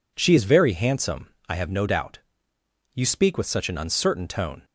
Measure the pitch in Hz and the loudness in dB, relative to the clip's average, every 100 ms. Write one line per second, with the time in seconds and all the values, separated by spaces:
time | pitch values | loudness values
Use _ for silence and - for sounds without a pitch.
0 | _ - - 160 98 156 151 82 120 135 | _ -4 4 4 6 4 4 2 -2 0
1 | - 71 85 _ - 85 87 95 101 87 | -4 -6 -12 _ -8 -6 -4 -2 0 -2
2 | 65 - _ _ _ _ _ _ _ - | -4 -16 _ _ _ _ _ _ _ -6
3 | 127 - 196 170 104 104 - 82 82 - | -4 2 0 0 -4 -4 -4 -6 -4 -2
4 | 190 95 87 - 82 67 _ | -2 -2 -6 -6 -6 -8 _